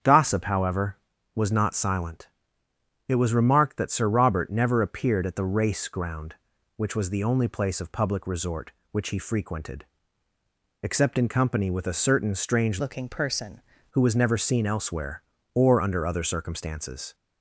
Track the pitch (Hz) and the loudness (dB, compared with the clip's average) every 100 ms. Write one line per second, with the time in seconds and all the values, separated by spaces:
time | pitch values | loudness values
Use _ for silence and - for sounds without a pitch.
0 | 131 147 147 95 95 95 92 92 101 - | 8 6 6 -2 0 0 0 0 -2 -6
1 | _ _ _ - 104 110 104 - 98 95 | _ _ _ -4 0 2 2 0 -2 -2
2 | 82 80 - _ _ _ _ _ _ _ | -4 -10 -20 _ _ _ _ _ _ _
3 | - 127 120 117 117 143 147 - 104 - | -2 2 4 4 6 6 4 0 -6 0
4 | 110 113 127 92 - 107 120 120 98 - | 2 4 4 2 -2 0 2 2 0 -2
5 | 131 101 90 92 95 101 110 95 - 95 | 0 0 0 -2 -2 2 0 -2 -6 -6
6 | 87 80 80 - _ _ _ - 107 110 | -6 -6 -12 -16 _ _ _ -6 -4 -2
7 | 92 101 107 127 120 - 98 - 87 - | -2 -2 0 2 0 -2 -4 -4 -8 -4
8 | 104 98 - 87 87 80 - _ _ 104 | -2 -2 -4 -4 -4 -6 -10 _ _ -6
9 | - 98 - 113 - 80 76 64 - _ | -4 -6 -2 -4 -2 -8 -8 -14 -16 _
10 | _ _ _ _ _ _ _ _ 104 - | _ _ _ _ _ _ _ _ -6 0
11 | 139 - 120 127 131 110 98 92 92 90 | 0 2 0 2 2 0 0 -2 -4 -2
12 | - 135 107 95 - 117 113 95 135 - | 2 2 0 -4 0 0 0 -2 -6 -6
13 | 127 - 143 - 104 107 _ _ _ 135 | -10 -6 -4 -4 -8 -16 _ _ _ 2
14 | 127 113 120 113 - 123 104 107 - 82 | 4 4 2 2 0 0 0 -2 -4 -6
15 | 71 76 _ _ _ 123 131 120 98 90 | -6 -10 _ _ _ 2 4 4 2 0
16 | 80 87 82 85 - 85 80 76 67 64 | 0 -2 -2 -4 -6 -8 -6 -8 -10 -12
17 | - _ _ _ | -14 _ _ _